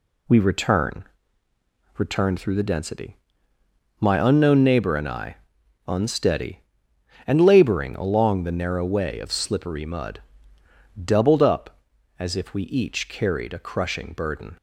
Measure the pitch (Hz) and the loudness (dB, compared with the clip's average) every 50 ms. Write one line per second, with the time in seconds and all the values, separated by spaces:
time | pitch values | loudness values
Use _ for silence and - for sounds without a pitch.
0 | _ _ _ _ _ - 123 113 95 98 90 - - - 110 85 71 57 - - | _ _ _ _ _ 4 4 4 4 4 0 0 0 2 2 2 2 -2 -6 -12
1 | - _ _ _ _ _ _ _ _ _ _ _ _ _ _ _ _ _ _ - | -18 _ _ _ _ _ _ _ _ _ _ _ _ _ _ _ _ _ _ -6
2 | 104 - - - 98 95 92 85 - 101 95 101 104 101 87 76 - - - - | -6 -4 -2 0 0 0 0 -2 -4 -4 -2 -2 -2 -2 -4 -4 -4 -8 -12 -12
3 | - - - _ _ _ _ _ _ _ _ _ _ _ _ _ _ _ _ _ | -14 -16 -18 _ _ _ _ _ _ _ _ _ _ _ _ _ _ _ _ _
4 | 113 104 95 - 104 123 143 151 147 147 143 139 131 131 127 123 98 95 76 73 | 2 2 2 4 4 4 4 4 6 6 6 6 6 4 4 2 2 0 -2 -2
5 | 73 67 62 58 52 - - _ _ _ _ _ _ _ _ _ _ - 90 92 | -4 -6 -8 -8 -10 -12 -14 _ _ _ _ _ _ _ _ _ _ -6 -4 -2
6 | 104 117 - - - 95 80 71 65 - - _ _ _ _ _ _ _ _ _ | -2 -4 -4 -2 0 0 0 0 -6 -10 -12 _ _ _ _ _ _ _ _ _
7 | _ _ _ - - - 135 156 175 190 202 196 175 123 98 76 69 67 - - | _ _ _ -14 -4 0 2 4 6 8 8 8 6 6 2 -2 -2 -6 -8 -6
8 | - 98 101 110 113 110 98 92 85 85 85 85 87 90 90 90 90 92 98 104 | -4 0 2 2 2 2 2 0 -2 -4 -4 -4 -2 -2 -2 -2 -2 -2 -2 -2
9 | 95 73 58 53 53 - - - - - 104 95 - 90 80 73 76 78 85 80 | -2 -4 -6 -8 -8 -8 -6 -8 -4 -4 -4 -6 -4 -8 -8 -8 -8 -8 -8 -8
10 | 64 55 - - - _ _ - - - - _ _ _ _ _ _ _ _ 107 | -8 -10 -12 -16 -20 _ _ -20 -20 -20 -20 _ _ _ _ _ _ _ _ -14
11 | 90 - 107 104 110 143 156 143 147 123 85 - - - _ _ _ _ _ _ | -2 0 2 4 6 4 4 6 4 2 2 -2 -6 -18 _ _ _ _ _ _
12 | _ _ _ _ 90 90 90 95 87 - - 101 92 - - 131 101 - - - | _ _ _ _ -8 -6 -6 -6 -8 -6 -6 -8 -6 -4 -4 -4 -4 -4 -6 -8
13 | - - - - 113 98 82 65 58 60 - 82 _ - - 98 92 - - - | -8 -8 -6 -4 -2 -2 -2 -4 -6 -10 -12 -14 _ -8 -4 -4 -4 -4 -6 -8
14 | - 73 80 - 82 78 73 - - - 87 _ | -10 -12 -10 -8 -6 -6 -6 -8 -10 -18 -16 _